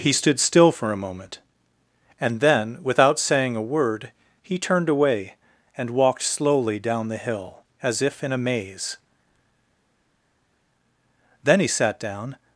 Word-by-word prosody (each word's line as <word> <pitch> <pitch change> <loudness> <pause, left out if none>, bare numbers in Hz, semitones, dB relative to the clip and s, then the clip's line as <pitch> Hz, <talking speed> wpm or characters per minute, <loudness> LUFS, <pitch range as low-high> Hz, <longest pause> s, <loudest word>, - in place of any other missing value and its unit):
He 145 -3 +2
stood 145 0 +3
still 170 -1 +7
for 110 -7 -4
a 100 -2 -6
moment, 95 0 -12 0.8
and 115 -1 -2
then, 120 -6 +2
without 135 +3 +4
saying 130 -5 +1
a 110 0 -6
word, 115 -8 -2 0.3
he 185 - -5
turned 180 -2 0
away, 140 -10 +1 0.4
and 120 -2 -6
walked 130 +1 +2
slowly 135 -8 0
down 115 +1 -4
the 110 -1 -7
hill, 110 -2 -8 0.2
as 125 -3 -1
if 140 +2 -2
in 140 - -4
a 130 - -1
maze. 115 -7 -4 2.5
Then - - +5
he - - +2
sat - - 0
down... 115 +5 -9
125 Hz, 145 wpm, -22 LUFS, 110-145 Hz, 2.5 s, still